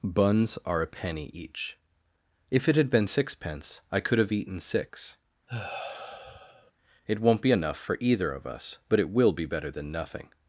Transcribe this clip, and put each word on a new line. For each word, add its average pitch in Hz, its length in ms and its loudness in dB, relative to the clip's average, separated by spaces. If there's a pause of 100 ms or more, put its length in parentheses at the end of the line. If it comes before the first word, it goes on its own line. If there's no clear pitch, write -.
Buns 104 600 2
are 85 160 0
a 82 60 -2
penny 78 460 -8
each. - 440 -12 (760)
If 131 180 2
it 151 60 4
had 147 160 4
been 107 160 4
sixpence! - 760 -4 (120)
I 98 80 2
could 117 180 2
have 107 140 2
eaten 95 260 -4
six. - 560 -4 (1900)
It - 120 -2
won't 113 220 4
be 131 100 4
enough 80 280 2
for - 200 -4
either 104 320 2
of 67 140 -10
us - 320 -8 (120)
but 107 100 4
it 82 100 2
will 110 240 6
be 80 140 -4
better 78 240 -4
than 73 200 -8
nothing." 80 380 -8 (200)